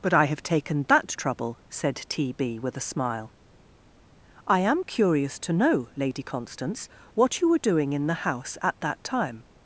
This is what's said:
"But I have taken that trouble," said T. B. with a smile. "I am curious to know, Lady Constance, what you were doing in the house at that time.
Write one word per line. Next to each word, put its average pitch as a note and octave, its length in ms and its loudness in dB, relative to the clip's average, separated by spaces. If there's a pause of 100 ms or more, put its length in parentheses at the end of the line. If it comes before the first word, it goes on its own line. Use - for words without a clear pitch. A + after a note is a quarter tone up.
"But F3+ 120 2
I D#3 120 6
have D3 160 -2
taken D3 480 0
that - 200 4
trouble," A#2+ 500 -4 (100)
said - 260 -2 (140)
T. C3 240 -2
B. A#2 260 -4
with B2+ 160 -4
a C3+ 60 -6
smile. A#2 520 -4 (1120)
"I F#3+ 120 4
am B3 240 2
curious D#3 560 2
to - 140 -2
know, F#3 420 2
Lady C3+ 280 -4
Constance, C3 640 -6 (240)
what B3 280 2
you E4+ 80 4
were E4 100 4
doing D#3 340 2
in C#3+ 140 0
the E3 180 -2
house C#3+ 360 -4
at - 200 -2
that D3+ 220 -6
time. C3 420 -4 (200)